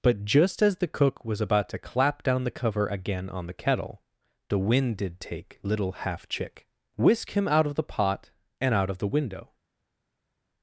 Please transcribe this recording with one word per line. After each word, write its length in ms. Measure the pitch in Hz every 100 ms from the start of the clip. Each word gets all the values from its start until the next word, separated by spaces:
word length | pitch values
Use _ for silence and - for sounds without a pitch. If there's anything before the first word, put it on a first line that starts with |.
But 220 | 123 107
just 380 | 104 139 185 -
as 140 | 208 190
the 100 | -
Cook 360 | - 139 -
was 180 | 113 104
about 280 | 101 104 98
to 100 | -
clap 440 | - 123 139 -
down 200 | - 127
the 140 | 123 -
cover 300 | 117 104 104
again 420 | 101 90 92 92
on 160 | 90
the 80 | 87
kettle, 480 | - - 120 - - _ _ _ _ _
the 80 | 101
Wind 400 | 98 127 131 98
did 220 | 95 85
take 400 | - 85 - -
Little 300 | 101 104 95
Half 360 | - 95 87 -
Chick, 380 | - 90 - _ _ _ -
whisk 400 | 131 233 - 202
him 100 | 196
out 200 | 156 147
of 80 |
the 80 | 143
pot 480 | - - 98 98 - _ _ _
and 140 | 131
out 160 | 107 95
of 80 | 95
the 100 | 104
window. 440 | 139 131 90 - _ _ _ _ _ _ _ _ _ _ _